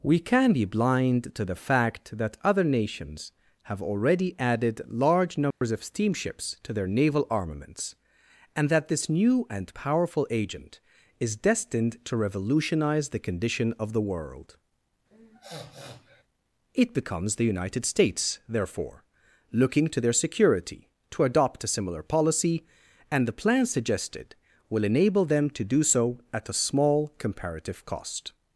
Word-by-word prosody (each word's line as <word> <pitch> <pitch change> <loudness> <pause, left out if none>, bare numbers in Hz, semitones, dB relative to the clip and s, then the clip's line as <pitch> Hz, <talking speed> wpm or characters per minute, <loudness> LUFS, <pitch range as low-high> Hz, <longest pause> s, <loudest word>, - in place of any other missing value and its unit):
We 160 +4 +4
can 250 +7 +5
be 110 - +1
blind 125 +4 +1
to 105 - -3
the 90 -1 -5
fact 115 +3 0
that 110 -1 -4
other 200 -1 +4
nations 110 - -3 0.3
have 100 -1 -8
already 170 - +1
added 120 -2 0
large 165 +9 +2
numbers 140 -5 -1
of 110 -1 -4
steamships 210 -5 -3
to - - -8
their 100 -4 -3
naval 145 +8 +2
armaments 80 -10 -5 0.6
and 150 -1 +1
that 160 -1 +3
this 155 -1 -1
new 235 +10 +3
and 95 -5 -9
powerful 160 0 0
agent 110 -3 -5 0.4
is 115 -3 -2
destined 120 - 0
to 120 - -3
revolutionize 150 - 0
the 110 - -5
condition 115 +6 -2
of 110 0 -5
the 110 - +1
world. 95 -7 -7 2.2
It 245 -2 +3
becomes 100 - -3
the 115 - 0
United 95 -4 -2
States, - - +2
therefore, - - -5 0.5
looking 130 +6 +3
to 135 - -2
their 120 0 +2
security, 120 - +2 0.2
to - - 0
adopt - - +2
a - - -6
similar 85 -5 -2
policy, 160 +1 +2 0.5
and 135 -4 +2
the 115 - -3
plan 245 +4 +3
suggested 130 - -3 0.3
will 110 -1 0
enable 190 - +4
them 150 -2 +2
to 115 - -6
do 140 +10 +3
so 120 -4 +4
at 110 - -6
a - - -7
small 145 +1 +2
comparative 90 - -8
cost. - - -8
125 Hz, 140 wpm, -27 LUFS, 110-155 Hz, 2.2 s, can